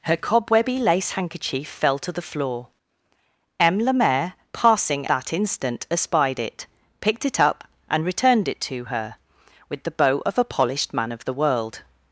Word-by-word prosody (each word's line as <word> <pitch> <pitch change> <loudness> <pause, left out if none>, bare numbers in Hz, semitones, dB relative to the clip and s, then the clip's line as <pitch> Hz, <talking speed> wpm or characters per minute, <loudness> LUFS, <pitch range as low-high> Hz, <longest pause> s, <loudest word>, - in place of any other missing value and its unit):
Her 165 +1 +2
cobwebby 230 +6 +2
lace 190 -7 +2
handkerchief 165 -6 -4
fell 135 -1 0
to 180 +3 -6
the 175 0 -7
floor. 125 -6 -5 0.9
M. 170 +4 +5
Lemaire, 220 - +2 0.2
passing 210 -12 +3
that 130 - 0
instant, 165 - -2
espied 155 -6 +1
it, 115 -2 -6 0.3
picked 220 +6 0
it 275 - 0
up, - - +3 0.2
and 155 +1 0
returned 220 +4 +3
it - - -4
to 125 -3 -5
her 115 -2 -6 0.5
with - - -8
the - - -4
bow 135 +1 +2
of - - -2
a 245 - +5
polished 135 - -1
man 115 +1 -2
of 120 +1 -10
the 130 - -3
world. 125 -6 -1
160 Hz, 165 wpm, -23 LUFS, 130-210 Hz, 0.9 s, M